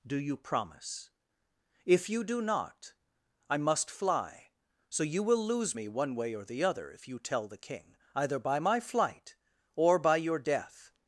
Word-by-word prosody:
Do 140 +3 -3
you 140 -1 -3
promise? - - -5 0.8
If 180 +2 +5
you 230 +2 -1
do 235 +1 -2
not, 215 -2 -3 0.6
I 145 - +2
must 155 +1 +2
fly; - - -2 0.4
so 160 - 0
you 165 +7 0
will 230 0 +4
lose 225 - 0
me 110 -2 -7
one 130 +4 -2
way 115 -1 -3
or 100 -2 -8
the 125 - -3
other, 190 -3 0
if - - -18
you 125 -2 -8
tell 110 -2 -3
the 105 - -15
king; - - -13 0.2
either 140 0 0
by 140 +2 0
my 200 +9 +3
flight 245 - -1 0.4
or 175 +3 +6
by 160 -2 +6
your 160 0 0
death." 135 - -3
155 Hz, 180 wpm, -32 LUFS, 135-210 Hz, 0.8 s, or